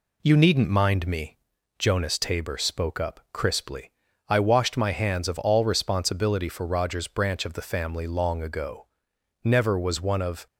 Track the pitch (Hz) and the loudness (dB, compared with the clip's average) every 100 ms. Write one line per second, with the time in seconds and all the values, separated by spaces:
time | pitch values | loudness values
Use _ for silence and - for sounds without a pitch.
0 | _ _ 147 151 165 139 95 98 98 98 | _ _ 4 8 8 6 4 4 4 2
1 | 87 85 76 _ _ _ _ _ 110 92 | 0 -4 -6 _ _ _ _ _ 0 0
2 | 76 - - 87 82 69 - - 82 - | -2 -4 -2 -2 -4 -6 -6 -2 -4 -4
3 | 80 - _ - 95 - - 67 - _ | -6 -8 _ -2 -2 -2 -8 -14 -14 _
4 | _ _ _ 107 104 123 120 - 104 95 | _ _ _ 2 4 4 2 -2 -2 -2
5 | 107 92 87 - 107 110 113 95 - 95 | -2 -2 -4 -2 2 2 2 0 0 -2
6 | 90 87 107 101 85 - 87 87 90 87 | -2 -2 0 0 -4 -6 -4 -2 -2 -4
7 | - - 98 92 87 - - 92 82 82 | -6 -2 -2 -2 -6 -8 -6 -4 -4 -4
8 | 82 85 87 85 80 80 71 - _ _ | -4 -2 0 -2 -4 -6 -6 -10 _ _
9 | _ _ _ _ 117 123 110 95 90 85 | _ _ _ _ 2 4 4 0 0 -2
10 | 92 98 90 87 - | -2 -2 -2 -6 -12